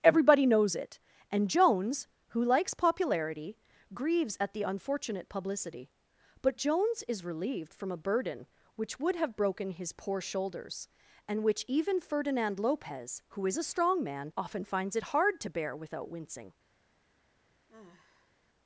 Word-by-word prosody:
Everybody 305 -4 +9
knows 215 -5 +6
it, - - -6 0.3
and 205 0 +2
Jones, 265 - +5 0.2
who 235 0 0
likes 260 +9 +4
popularity, 200 - 0 0.3
grieves 305 - 0
at 200 0 -1
the 210 -1 -3
unfortunate 205 0 -3
publicity. 195 -9 -6 0.5
But 265 -1 +2
Jones 355 - +1
is 225 -7 -3
relieved 175 - -5
from 195 -2 -6
a 170 -3 -8
burden 225 +6 -1 0.3
which 220 +2 -5
would 355 +6 +1
have 320 -9 -1
broken 200 -1 0
his 180 -2 -6
poor 195 -1 -4
shoulders, 190 0 -5 0.4
and 210 +1 -2
which 215 -1 +2
even 325 +8 +1
Ferdinand 275 - -1
Lopez, 145 - -3
who 195 - -5
is 190 - +1
a 330 - -1
strong 345 +1 +2
man, 140 - -7
often 200 -3 -4
finds 195 +1 -2
it 225 - -3
hard 355 +5 +4
to - - -6
bear 160 -3 -3
without 155 +1 -9
wincing. 145 - -11
210 Hz, 145 wpm, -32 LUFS, 190-290 Hz, 0.5 s, Everybody